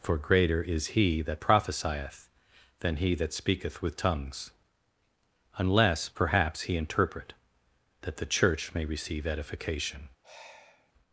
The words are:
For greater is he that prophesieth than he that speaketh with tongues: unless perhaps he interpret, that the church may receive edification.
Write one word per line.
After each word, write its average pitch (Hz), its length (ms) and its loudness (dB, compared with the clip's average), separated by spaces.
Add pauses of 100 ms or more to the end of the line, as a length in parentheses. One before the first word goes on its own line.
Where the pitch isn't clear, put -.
For 85 160 0
greater 85 460 4
is 82 340 -2
he 87 240 2
that 78 220 -6
prophesieth - 880 0 (500)
than 85 180 0
he 90 180 2
that 78 180 -2
speaketh - 480 -2
with 85 160 -2
tongues: 71 540 -2 (1040)
unless 95 500 4
perhaps 82 540 0
he 90 160 -2
interpret, - 560 -2 (720)
that 85 140 -6
the - 140 -6
church - 420 2
may 80 120 -2
receive 78 420 -4
edification. 73 800 -6 (1040)